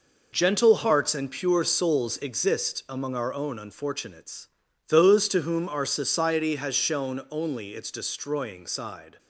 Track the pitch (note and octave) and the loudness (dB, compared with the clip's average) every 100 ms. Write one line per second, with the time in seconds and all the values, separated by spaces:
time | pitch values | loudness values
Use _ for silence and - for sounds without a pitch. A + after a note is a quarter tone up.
0 | _ _ _ - F3 G3 A#3 F#3+ D3+ D3 | _ _ _ 2 2 6 6 6 4 2
1 | C#3 D3 C3+ - F3+ F3 D3+ - F3 D3 | 2 -4 -6 -2 2 2 2 0 2 2
2 | A#2 - C#3 A#2 F#3+ D3 - - - C3 | 0 -4 -6 -2 0 0 -2 -8 -10 -6
3 | C3 B2+ A#2+ C#3 D3 A2+ G#2 - C#3+ C#3 | -4 -4 -4 -4 -6 -6 -12 -8 -6 -6
4 | G#2+ E2 - - - _ _ _ - D#3 | -10 -14 -16 -16 -18 _ _ _ 4 8
5 | F#3 G#3 - F#3 D3 E3+ F3 D3 C3+ - | 8 6 4 0 0 -2 -2 -4 -4 -2
6 | C3+ - E3 D#3+ D#3 D3 C#3 B2 - D3 | -2 0 2 2 0 -2 -2 -2 0 -2
7 | C3 C3 C3 D3+ E3 B2+ G2+ A2+ - A#2+ | -2 -6 -6 -4 -4 -4 -6 -10 -10 -10
8 | G2 - C#3+ D3 A#2+ F#2 F2 - A2+ F2+ | -8 -8 -6 -4 -4 -10 -10 -8 -8 -10
9 | D#2+ - | -16 -20